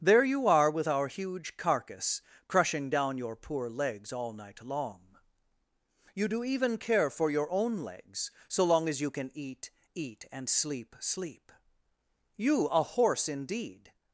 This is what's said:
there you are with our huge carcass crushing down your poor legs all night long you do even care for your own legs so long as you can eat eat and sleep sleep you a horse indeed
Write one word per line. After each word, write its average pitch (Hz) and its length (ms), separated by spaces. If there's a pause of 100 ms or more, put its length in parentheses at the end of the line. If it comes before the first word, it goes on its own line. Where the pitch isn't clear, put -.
there 214 200
you 269 240
are 151 240
with 156 160
our 139 200
huge 185 520
carcass 120 640 (260)
crushing 151 420
down 135 280
your 113 180
poor 127 340
legs 117 440
all 123 180
night 107 320
long 117 540 (960)
you 202 160
do 233 120
even 247 360
care 202 320
for 156 200
your 151 220
own 214 280
legs - 520 (160)
so - 160
long 165 240
as 143 140
you 147 80
can 131 240
eat 135 380 (220)
eat 131 380
and 131 160
sleep 139 540
sleep - 500 (840)
you 233 300
a 151 140
horse 202 460
indeed 139 640 (220)